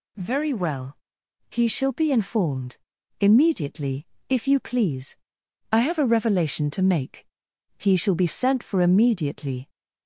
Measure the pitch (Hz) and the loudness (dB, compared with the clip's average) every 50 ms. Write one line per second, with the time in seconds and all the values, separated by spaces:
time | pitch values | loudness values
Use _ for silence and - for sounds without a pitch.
0 | _ _ _ 202 175 196 247 285 302 311 269 196 180 160 143 131 127 135 - _ | _ _ _ -10 -6 -4 -2 -2 -2 -2 -2 -2 -2 -4 -4 -4 -8 -10 -12 _
1 | _ _ _ _ _ _ _ _ _ _ - 233 233 226 - - 269 269 254 - | _ _ _ _ _ _ _ _ _ _ -2 -2 0 0 0 -2 -2 -4 0 -2
2 | 311 302 277 233 190 - - 220 180 151 135 131 127 123 - _ _ _ _ _ | 0 2 2 0 0 0 -2 0 0 0 -2 -4 -6 -8 -12 _ _ _ _ _
3 | _ _ _ _ 202 202 214 247 311 339 - - 151 143 _ - 143 135 131 139 | _ _ _ _ 4 4 6 6 4 4 2 0 -4 -6 _ -6 -4 -4 -4 -6
4 | - _ - _ _ _ 262 247 - 269 277 269 _ - 247 247 220 165 135 131 | -8 _ -20 _ _ _ -4 -2 2 0 0 0 _ -2 -2 0 0 0 -2 -4
5 | 131 - - _ _ _ _ _ _ _ _ _ _ _ - 226 240 294 339 - | -8 -12 -14 _ _ _ _ _ _ _ _ _ _ _ 0 2 2 0 0 0
6 | 285 226 233 226 214 226 202 185 165 147 - - 147 147 - - 185 190 185 151 | 2 2 2 2 2 0 0 0 0 -2 -2 -2 -2 -2 0 0 2 2 2 0
7 | 131 - - - _ _ _ _ _ _ _ _ _ _ _ _ - 202 190 180 | -2 -4 -10 -20 _ _ _ _ _ _ _ _ _ _ _ _ 0 2 2 2
8 | - 202 175 160 185 160 165 156 240 262 269 247 - - - 185 180 175 180 202 | 2 0 0 0 0 0 0 0 0 0 0 -2 -4 -4 0 2 2 4 4 4
9 | 226 247 220 - 151 143 - - - 139 131 127 131 _ _ _ _ _ _ _ | 4 2 2 0 -2 -6 -6 -6 -6 -6 -6 -6 -10 _ _ _ _ _ _ _
10 | _ | _